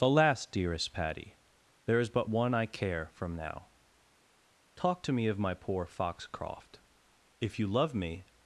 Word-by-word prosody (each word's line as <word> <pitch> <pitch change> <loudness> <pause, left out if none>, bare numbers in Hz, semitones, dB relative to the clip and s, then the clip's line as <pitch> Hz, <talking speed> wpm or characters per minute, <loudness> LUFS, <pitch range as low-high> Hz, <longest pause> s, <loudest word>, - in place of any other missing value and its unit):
Alas, 145 -2 +7
dearest 85 -2 -1
Patty! 80 -3 -4 0.5
there 115 +1 +5
is 120 -2 +2
but 120 -1 +1
one 120 +3 +3
I 115 -1 +3
care 90 -7 -3
from 85 0 -6
now. 80 -2 -8 1.1
Talk 180 0 +1
to - - -1
me 120 -4 +3
of 105 -2 +1
my 95 -3 +1
poor 90 -1 -3
Foxcroft, - - -6 0.6
if - - -2
you 110 - +1
love 145 +8 +3
me 90 -1 -3
105 Hz, 155 wpm, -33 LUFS, 90-120 Hz, 1.1 s, Alas